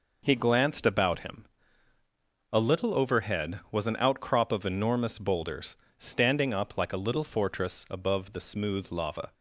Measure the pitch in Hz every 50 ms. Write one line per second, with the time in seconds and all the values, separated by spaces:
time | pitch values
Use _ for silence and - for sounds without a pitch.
0 | _ _ _ _ - 139 135 117 117 120 120 123 131 151 - - - 113 101 104
1 | 98 90 82 - - - 85 - - _ _ _ _ _ _ _ _ _ _ _
2 | _ _ _ _ _ _ _ _ _ _ - 110 113 117 156 165 - 233 196 131
3 | 135 123 131 113 104 107 101 82 78 80 98 104 - - - 107 101 113 - -
4 | 120 131 135 - - - 139 120 113 - 113 101 98 98 92 98 107 113 120 120
5 | 120 113 - - 98 98 95 85 80 85 80 - - - - _ _ _ _ _
6 | - - - - 120 123 139 147 139 135 107 95 104 - - - 90 - - 95
7 | 95 110 127 156 151 - - 113 101 92 - - 92 90 - - - - 95 92
8 | 92 95 98 98 92 98 - 90 - - - 101 104 104 98 98 95 - 85 85
9 | 80 76 - - - - _ _